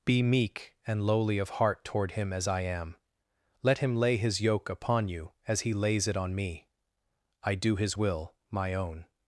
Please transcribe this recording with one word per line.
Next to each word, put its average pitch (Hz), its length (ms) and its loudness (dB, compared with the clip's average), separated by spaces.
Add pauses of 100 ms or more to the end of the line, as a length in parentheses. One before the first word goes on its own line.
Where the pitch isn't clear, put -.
Be 123 200 4
meek 120 520 2 (120)
and 107 180 0
lowly 107 320 2
of 98 140 -2
heart 107 340 0
toward 101 260 -2
him 98 220 -4
as 92 140 -2
I 95 140 0
am; 87 340 -4 (640)
let 131 160 2
him 127 180 0
lay 120 220 2
his 101 240 0
yoke 107 280 0
upon 110 380 0
you 87 260 -8 (140)
as 110 140 -2
he 113 120 -2
lays 104 340 2
it 98 100 -2
on 92 160 -2
me. 92 340 -6 (760)
I 101 120 0
do 107 200 2
his 98 220 -2
will, 90 400 -2 (160)
my 95 220 -2
own. 85 320 -4 (220)